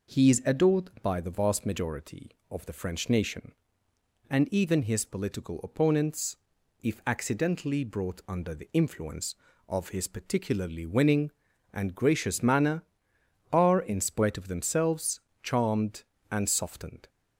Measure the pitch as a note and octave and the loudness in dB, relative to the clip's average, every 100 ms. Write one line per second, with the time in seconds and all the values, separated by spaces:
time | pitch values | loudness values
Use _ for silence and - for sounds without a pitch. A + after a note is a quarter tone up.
0 | _ - C3+ B2+ - C3+ F#3 F#3+ F#3 - | _ 6 6 6 2 4 4 4 -2 -6
1 | G2 F2+ F2 F2 G#2 G2+ - F2+ E2+ D2 | -2 -2 -2 0 2 2 -2 -2 -4 -6
2 | - - - _ _ F#2 - - F#2 E2+ | -12 -18 -18 _ _ -10 -10 -8 -6 -6
3 | - A#2 F#2+ - - _ _ _ _ _ | 2 2 2 -6 -14 _ _ _ _ _
4 | _ _ _ C#3 D3 G3+ F3+ D#3+ A2 G#2+ | _ _ _ 2 2 2 2 2 2 -2
5 | - G2 G2 - - E2+ F#2+ - D#3+ D3+ | -2 -4 -4 -6 -8 -10 -10 0 2 2
6 | D3+ - - - _ _ _ _ A#2 - | 0 -4 -8 -10 _ _ _ _ -4 -4
7 | - A2+ - G#2+ E3 F3 C#3+ C#3+ B2 G2+ | -4 -4 -4 -2 0 -2 -2 -4 -4 -4
8 | F#2 F2+ - F2+ E2+ D#2 - D#3+ E3 - | -6 -6 -8 -6 -6 -10 -2 2 2 -2
9 | D#2 D#2 - - _ _ _ F#2 F2+ F#2+ | -10 -8 -10 -12 _ _ _ -4 -2 -6
10 | - - - F#3 - A2 F2+ E2 E2 G#2+ | -6 -10 -4 -4 0 -2 -2 -6 -2 2
11 | D3 D3 D3 _ _ _ _ G#2 G2 E2+ | 4 2 0 _ _ _ _ -6 -6 0
12 | C3 D#3+ G#2 F2+ A#2 C#3 D3 D#3+ _ _ | 2 2 -2 0 2 4 2 0 _ _
13 | _ _ _ _ _ D#3+ F3+ F#3 - G2 | _ _ _ _ _ 4 4 4 0 -4
14 | - - G#2+ G#2 F#2+ F2+ - D#3+ E3 D#3 | -2 0 0 0 -6 -6 -2 0 0 -2
15 | - - _ _ - B2 A2+ A2 G#2+ - | -4 -8 _ _ -2 0 2 0 -2 -6
16 | _ _ _ G#2 G2+ - F2 - - - | _ _ _ -2 0 -2 -4 -10 -16 -16
17 | - _ _ | -20 _ _